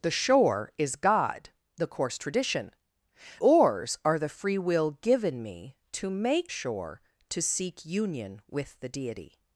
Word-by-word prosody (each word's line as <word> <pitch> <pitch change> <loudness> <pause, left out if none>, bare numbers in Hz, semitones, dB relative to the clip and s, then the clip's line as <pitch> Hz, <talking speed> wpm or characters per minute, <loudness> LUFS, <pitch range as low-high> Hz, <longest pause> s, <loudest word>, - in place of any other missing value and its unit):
The 165 - -1
shore 260 +6 +4
is 145 -4 0
God, 195 +9 +2 0.3
the - - 0
course - - -4
tradition, 255 +2 -2 0.6
oars 315 -2 +5
are 155 +1 +3
the 155 - -2
free 195 +5 -3
will 170 -4 +1
given 205 - +1
me 105 +6 -14
to 195 - -5
make 260 - 0
shore - - -7 0.3
to 175 - -3
seek 180 +1 -1
union 155 - -5
with 140 0 -8
the 130 - -9
Deity. 125 -4 -9
170 Hz, 145 wpm, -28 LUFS, 135-210 Hz, 0.6 s, oars